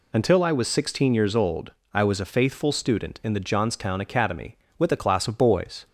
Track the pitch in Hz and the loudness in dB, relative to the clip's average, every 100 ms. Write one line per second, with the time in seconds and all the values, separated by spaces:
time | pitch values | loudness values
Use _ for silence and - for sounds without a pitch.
0 | _ 113 110 185 175 143 113 - - - | _ -2 2 2 4 0 0 -2 -4 0
1 | 135 117 104 110 92 80 - _ _ 104 | 2 4 2 2 0 -2 -8 _ _ 0
2 | 104 98 95 127 131 - 151 139 - 110 | 2 0 -2 0 0 0 -2 0 0 -2
3 | - - 113 104 92 104 113 - 101 95 | -2 -8 -4 -4 -2 -2 -2 -4 -4 -4
4 | 98 127 110 80 55 - _ _ 170 147 | -2 -2 -2 -4 -12 -18 _ _ 0 0
5 | 107 95 - 107 123 90 87 - - | 0 0 -2 2 4 4 -2 -14 -18